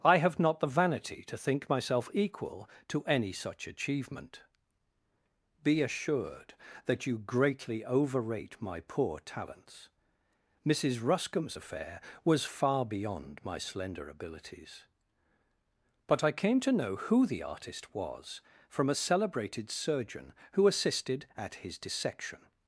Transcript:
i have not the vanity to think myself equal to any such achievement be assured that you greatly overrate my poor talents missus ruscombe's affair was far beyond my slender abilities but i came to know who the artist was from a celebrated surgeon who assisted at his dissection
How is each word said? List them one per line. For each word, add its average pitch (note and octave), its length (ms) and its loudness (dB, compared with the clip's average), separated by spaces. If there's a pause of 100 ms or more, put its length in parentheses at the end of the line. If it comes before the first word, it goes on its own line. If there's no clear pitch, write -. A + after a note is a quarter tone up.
i F3 140 10
have E3 220 4
not D#3+ 220 4
the D3+ 60 4
vanity D3+ 580 2
to - 120 -8
think C#3 320 0
myself B2+ 420 2
equal - 560 -2 (200)
to D3 160 -4
any A#2+ 280 2
such - 360 -8
achievement C3+ 760 -8 (1200)
be D3+ 220 4
assured A2+ 720 -4 (320)
that - 180 0
you A#2+ 140 0
greatly B2 640 0
overrate B2 760 0
my F2+ 200 -6
poor E2+ 400 -2
talents - 720 -12 (760)
missus C#3 360 2
ruscombe's D#3+ 540 0
affair D#2+ 480 -10 (220)
was D#3+ 220 4
far C3+ 400 0
beyond G2 580 -6
my F2+ 140 -6
slender F2 500 -6
abilities D#2+ 760 -14 (1200)
but C#3+ 160 4
i D3+ 80 4
came A3+ 300 4
to C4+ 100 2
know B2+ 240 2
who A#3 320 4
the G2 160 -4
artist - 500 -10
was D2+ 460 -8 (300)
from C3+ 200 2
a C#3 60 2
celebrated D#3 760 -2
surgeon A#2 640 -4 (200)
who F#3+ 120 6
assisted D3 600 2 (100)
at G#2 200 -8
his - 220 -10
dissection - 680 -6 (220)